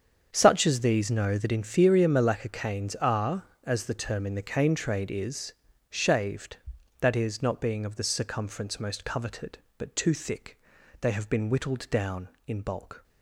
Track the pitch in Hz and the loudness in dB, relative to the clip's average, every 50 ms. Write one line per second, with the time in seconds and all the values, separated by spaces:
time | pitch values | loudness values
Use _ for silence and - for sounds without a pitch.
0 | _ _ _ _ _ _ - - - 196 - 175 - 170 135 120 120 120 110 107 | _ _ _ _ _ _ -2 6 8 8 8 8 2 2 2 4 2 2 4 4
1 | 104 104 120 110 104 98 101 104 101 113 117 110 101 - - 175 180 185 190 185 | 2 0 0 0 2 0 0 0 0 0 -2 -2 -2 0 4 6 6 8 8 6
2 | 180 165 147 131 120 113 107 - - 107 - - - 110 101 101 101 101 - - | 6 6 6 6 4 4 2 0 -6 -12 -10 -6 -4 -4 -4 -4 -4 -6 -4 0
3 | 156 131 113 107 104 120 170 196 - _ _ _ _ - 123 110 - - 107 - | 0 2 2 2 0 -2 -4 -4 -8 _ _ _ _ -4 -4 -2 -2 -6 -6 -6
4 | - - 110 101 98 98 98 98 - - - 135 143 156 160 - - 143 104 98 | -4 -4 -2 -2 -2 -4 -4 -6 -6 -4 0 2 2 2 2 0 -2 -2 -2 -2
5 | 98 90 - 98 95 117 139 - - - - _ _ _ _ _ _ _ - - | -4 -4 -4 -6 -6 -6 -6 -8 -12 -12 -14 _ _ _ _ _ _ _ -6 -2
6 | - - 156 117 101 101 104 104 - - - - _ - - - - _ _ _ | 2 2 2 2 2 -4 -6 -8 -12 -16 -18 -16 _ -16 -16 -16 -20 _ _ _
7 | - 127 117 117 113 110 104 - - 123 117 - - 117 110 107 107 104 107 - | 2 2 2 2 -2 -2 -2 0 0 -2 0 0 -2 -2 -2 -2 -4 -6 -6 -4
8 | 107 - - - 117 - - 117 107 104 - - 107 98 - - 110 101 98 - | -4 -4 -2 -2 -4 -4 -4 -6 -6 -6 -6 -8 -8 -8 -6 -6 -6 -6 -6 -8
9 | - - - 123 117 107 - - - - - - _ _ _ _ - - _ - | -8 -6 -4 -4 -4 -6 -8 -10 -12 -14 -14 -20 _ _ _ _ -10 -6 _ 0
10 | - 170 156 - - - 113 - _ - - _ _ _ _ - - - - - | 2 2 0 0 -2 -6 -6 -6 _ -20 -20 _ _ _ _ -20 -20 -20 -14 -2
11 | - 120 104 104 107 - 135 110 107 107 127 131 - 135 131 127 - _ - 110 | -2 0 0 0 -2 0 0 0 2 0 0 0 0 -2 -4 -6 -4 _ 0 0
12 | 98 95 95 92 92 - _ _ _ - 113 104 98 - 95 95 - - - - | 0 0 -4 -6 -10 -12 _ _ _ -8 -6 -6 -4 -6 -6 -6 -10 -14 -20 -20
13 | _ _ _ _ | _ _ _ _